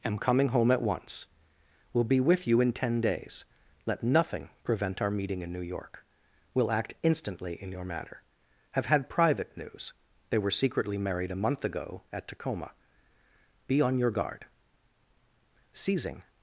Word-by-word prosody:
"Am 105 -3 -1
coming 130 +5 +4
home 120 -2 +5
at 130 - +4
once. 105 -6 -2 0.7
Will 120 -1 +4
be 130 +3 +4
with 175 +7 +4
you 115 0 +6
in 125 -1 +4
ten 120 -1 0
days. 115 - -1 0.4
Let - - -2
nothing 160 +8 +2
prevent 100 -5 -1
our 100 - +1
meeting 100 -3 -3
in 85 0 -7
New 90 - -5
York. 90 +1 -8 0.5
Will 120 -3 +3
act 110 0 -1
instantly 100 - 0
in 95 -1 -8
your 90 -1 -8
matter. 85 -2 -8 0.5
Have - - 0
had 145 -4 +3
private 165 -3 +3
news. - - -7 0.4
They 110 - +4
were 100 -1 0
secretly 105 -3 +2
married 95 -2 -2
a 95 +1 -4
month 135 +6 0
ago - - -4
at - - -7
Tacoma. - - -6 1.0
Be 140 +3 +4
on 130 -2 +3
your 125 -1 +3
guard!" 105 -2 -3 1.3
Seizing - - 0
115 Hz, 160 wpm, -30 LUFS, 100-130 Hz, 1.3 s, you